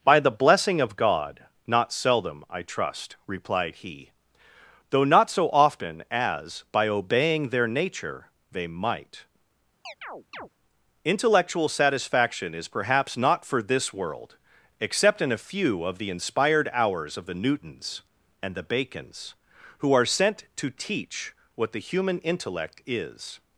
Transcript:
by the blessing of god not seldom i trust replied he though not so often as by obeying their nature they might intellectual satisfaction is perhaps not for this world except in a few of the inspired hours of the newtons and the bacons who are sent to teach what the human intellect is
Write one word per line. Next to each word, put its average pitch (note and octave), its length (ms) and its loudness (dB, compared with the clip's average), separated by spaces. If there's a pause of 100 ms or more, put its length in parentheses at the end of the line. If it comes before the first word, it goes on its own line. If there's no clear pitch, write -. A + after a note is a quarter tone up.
by D3+ 160 8
the C3+ 120 4
blessing D#3+ 500 4
of A2 140 -2
god E2 500 0 (220)
not A#2 260 0
seldom F2 560 -2
i F2+ 140 -10
trust - 540 -8 (100)
replied F2+ 480 -4
he C#2+ 360 -16 (760)
though C3+ 140 4
not E3+ 260 6
so F3+ 220 0
often G2+ 580 2
as F2 640 -4
by A2 160 2
obeying A#2+ 640 0
their A#2+ 180 0
nature A2+ 640 -8 (200)
they F2 140 -6
might E2+ 600 -8 (1800)
intellectual F3+ 640 4
satisfaction B2+ 840 2
is E2 140 -10
perhaps B2+ 480 -2
not C#3+ 300 2
for B2 160 -2
this C3 320 -2
world D#2 420 -8 (420)
except G#3 440 2
in C3+ 100 0
a A2 60 0
few A#2+ 480 -2
of F2+ 120 -4
the G2+ 120 -6
inspired C#3+ 640 0
hours G2 420 0
of F2+ 100 -12
the F#2 80 -8
newtons C#3 680 -4 (400)
and F#2+ 120 -8
the F2 100 -10
bacons - 720 -8 (420)
who C#3 160 2
are B2 120 6
sent G3 380 0 (120)
to C#3 140 -6
teach - 640 -8 (220)
what A2+ 160 -2
the A2 80 -6
human F#3 400 -2
intellect F#2+ 680 -6
is E2+ 540 -8 (180)